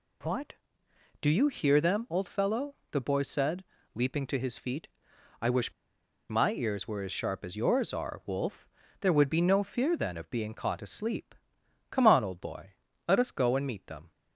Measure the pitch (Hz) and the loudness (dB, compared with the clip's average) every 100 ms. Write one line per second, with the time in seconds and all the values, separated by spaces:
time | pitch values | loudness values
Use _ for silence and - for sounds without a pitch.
0 | _ _ 156 208 294 - _ _ _ _ | _ _ -6 -4 -6 -18 _ _ _ _
1 | _ _ 147 165 285 - 143 143 165 202 | _ _ 0 2 0 0 2 4 4 -2
2 | 233 175 190 - 196 220 285 _ _ 143 | -2 -4 -2 -2 0 -2 -4 _ _ -4
3 | 123 139 143 - 139 185 - _ _ 113 | 0 -2 0 -2 -2 -4 -12 _ _ -2
4 | 127 147 135 131 127 - - 135 - _ | -2 -2 -2 -2 -2 -4 -4 -6 -8 _
5 | _ _ - - 117 123 - _ _ _ | _ _ -20 -4 0 0 -2 _ _ _
6 | _ _ - 110 143 220 113 101 - 104 | _ _ -4 0 0 0 -2 -2 -4 -6
7 | 95 - 110 98 92 98 127 254 214 87 | -6 -4 -4 -4 -6 -2 0 0 -2 -4
8 | 76 - - 95 151 - _ _ _ _ | -6 -8 -4 -2 -2 -6 _ _ _ _
9 | 190 151 143 160 175 196 196 - 277 349 | 2 4 4 4 4 2 0 -2 0 0
10 | 104 85 82 117 107 - 110 87 104 - | -2 -4 -4 -4 -4 -2 -2 -2 -4 -4
11 | 220 226 _ - _ _ _ _ _ - | -2 -4 _ -20 _ _ _ _ _ 4
12 | 240 147 104 90 82 78 101 _ _ _ | 6 6 2 -6 -8 -10 -14 _ _ _
13 | - 202 247 - 123 131 139 104 - 73 | 0 2 2 2 2 2 -2 -6 -10 -12
14 | 82 _ _ | -12 _ _